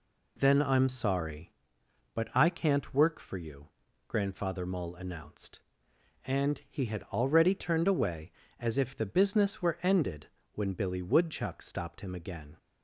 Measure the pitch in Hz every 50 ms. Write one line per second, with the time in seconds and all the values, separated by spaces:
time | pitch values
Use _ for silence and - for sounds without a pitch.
0 | _ _ _ _ _ _ _ - 135 139 139 143 131 123 135 131 131 131 127 -
1 | - 104 95 90 82 78 76 76 82 _ _ _ _ _ _ _ _ _ _ _
2 | _ _ _ 113 113 - - 123 139 175 - - - 156 143 139 - - - 139
3 | 151 165 160 - - - - 92 82 78 71 69 73 - _ _ _ _ _ _
4 | _ _ - 110 101 95 92 - 101 95 90 92 90 90 90 90 87 85 82 85
5 | 92 92 87 78 - - - - - - - - _ _ _ _ _ _ _ _
6 | _ _ _ _ _ - 135 139 139 143 147 - - _ _ - 131 104 107 92
7 | - - - 104 127 135 147 160 160 180 196 - - - 165 160 170 190 196 151
8 | 113 90 82 80 87 - _ _ - _ _ - 117 117 110 135 135 131 - -
9 | 113 98 - 180 196 196 - 214 202 196 - - - 170 - - - 185 196 190
10 | 135 95 78 73 - - _ _ _ _ _ - 104 98 92 - 104 92 92 92
11 | 90 90 117 165 175 160 - - 113 92 - - - - - 98 87 82 - -
12 | - 92 92 90 82 95 87 80 73 73 80 _ _ _ _ _